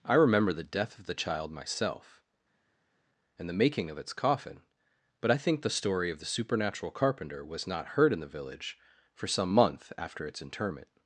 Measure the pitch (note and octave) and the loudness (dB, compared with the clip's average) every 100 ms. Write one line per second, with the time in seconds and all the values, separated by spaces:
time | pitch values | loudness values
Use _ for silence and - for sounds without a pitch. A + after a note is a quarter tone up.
0 | - C3 C#3 G#2+ G#2 E2 D#2+ F#2+ G#2+ - | 4 6 8 8 4 0 -4 -2 -2 -4
1 | F#2 F2 - D#2+ D#2 D#2 - - G#2 - | -8 -6 -2 -2 -4 -8 -10 -2 -2 -4
2 | - - _ _ _ _ _ _ _ _ | -14 -20 _ _ _ _ _ _ _ _
3 | _ _ _ - E2+ F2+ C3+ C#3 E2 D2+ | _ _ _ -10 -6 2 2 2 -6 -8
4 | - - C3 - - B2 _ _ _ _ | -10 -2 0 0 -4 -18 _ _ _ _
5 | _ _ A2 C#3 F3 D#3 A2 - G2+ F#2 | _ _ 0 2 2 0 -2 -2 0 0
6 | F2 D#2 E2 - A2+ A2+ G#2 - E2+ - | -2 -4 -6 -6 -2 0 0 -4 -8 2
7 | C3+ C3 D#2+ C#2+ D2 D#2+ - E2+ - - | 2 2 -8 -10 -8 -8 -4 -6 -4 4
8 | D3+ F2+ D2+ D2 C2+ C2 - - _ _ | 4 4 -4 -10 -10 -10 -14 -14 _ _
9 | _ - - - F#2 G#2 G2+ C2+ - - | _ -10 -4 -2 4 6 6 2 -14 -12
10 | E2 - D2+ - C#2+ - G#2 D2 - _ | -10 -8 -10 -10 -12 -6 -6 -6 -16 _